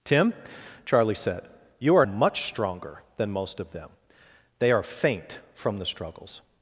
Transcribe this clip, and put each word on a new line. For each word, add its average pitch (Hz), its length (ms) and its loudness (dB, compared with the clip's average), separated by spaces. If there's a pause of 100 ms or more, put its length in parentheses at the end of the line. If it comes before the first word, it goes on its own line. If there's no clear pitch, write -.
"Tim," 175 300 4 (520)
Charlie 113 300 4
said, 90 320 -6 (320)
"you 151 160 4
are 156 100 8
much 107 400 0
stronger 90 580 -6 (140)
than 104 140 -2
most 98 300 -6
of 87 120 -10
them. 82 180 -14 (680)
They 123 140 4
are 107 100 4
faint - 560 -2 (160)
from 101 240 -4
the 90 80 -6
struggles. - 540 -10 (220)